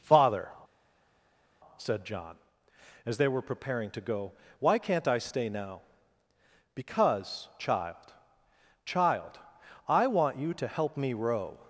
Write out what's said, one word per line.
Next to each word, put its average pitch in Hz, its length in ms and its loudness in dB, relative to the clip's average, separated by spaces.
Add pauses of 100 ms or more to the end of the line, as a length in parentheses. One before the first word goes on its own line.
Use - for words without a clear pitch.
"Father," 123 500 6 (1300)
said 104 280 -4
John, 87 340 -10 (640)
as 117 120 -4
they 139 100 4
were 131 160 0
preparing 117 480 -6
to 110 100 -10
go, 101 320 -6 (260)
"why 185 200 2
can't 170 280 -2
I 123 120 2
stay 117 300 -4
now?" 98 320 -8 (960)
"Because, 131 720 -2 (100)
child 90 540 -4 (720)
child, 175 560 0 (460)
I 180 180 4
want 160 320 2
you 160 160 -4
to 127 140 -6
help 156 280 -2
me 139 160 -2
row." 107 460 -2 (120)